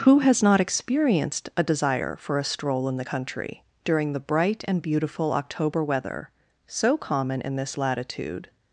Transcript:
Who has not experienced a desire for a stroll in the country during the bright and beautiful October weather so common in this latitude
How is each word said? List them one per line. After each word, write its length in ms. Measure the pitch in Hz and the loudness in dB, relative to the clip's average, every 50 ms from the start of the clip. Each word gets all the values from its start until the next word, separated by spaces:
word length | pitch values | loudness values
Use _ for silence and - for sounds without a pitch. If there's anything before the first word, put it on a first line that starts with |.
Who 180 | - 269 269 285 | 8 8 8 8
has 220 | 269 269 247 - | 6 4 4 6
not 180 | 214 208 202 190 | 6 6 6 4
experienced 880 | 185 - - - - - 247 302 311 277 202 156 139 143 - - _ - _ | 2 0 -2 -6 -2 -2 0 2 4 4 4 2 2 -2 -4 -8 _ -4 _
a 60 | - | -2
desire 540 | 165 - 160 147 147 139 131 123 - 69 78 - | 0 0 0 0 2 0 0 0 -2 -4 -6 -8
for 200 | - - 143 143 | -6 -2 -2 -2
a 40 | 139 | -2
stroll 460 | - - - - 143 135 131 131 135 | -4 -6 -4 -2 -2 -2 -2 -2 -2
in 80 | 131 | -4
the 80 | 127 127 | -4 -6
country 600 | - - 131 127 - - 120 - - - - _ _ _ _ _ | -4 -4 -6 -6 -6 -6 -8 -8 -8 -10 -14 _ _ _ _ _
during 300 | - 160 156 151 147 143 | 0 0 2 0 0 -4
the 80 | 139 | -6
bright 420 | 139 - 151 156 170 196 220 220 - | -4 -2 0 2 2 0 0 -4 -4
and 160 | - 190 175 | -2 -2 -2
beautiful 520 | 147 160 151 156 156 147 - - 160 151 - | 0 0 0 0 0 -2 -2 -2 -2 0 0
October 500 | 143 139 _ - - 160 151 - 165 156 | -2 -4 _ -4 -2 -2 0 0 -2 -2
weather 460 | 147 139 131 - - - 69 - - _ _ _ _ _ _ _ | 0 -2 -2 -2 -6 -8 -10 -10 -14 _ _ _ _ _ _ _
so 300 | _ - - - 233 294 | _ -6 0 2 2 2
common 440 | 311 - - 156 135 135 131 131 135 | 0 -2 -4 -2 -2 -2 -2 -4 -4
in 160 | - 139 135 | -4 -4 -4
this 200 | 135 135 - - | -4 -6 -6 -4
latitude 720 | 139 139 135 127 127 127 - - - - 73 87 - 180 - _ _ _ _ | -2 -2 0 0 -2 -6 -8 -8 -8 -6 -6 -8 -8 -10 -14 _ _ _ _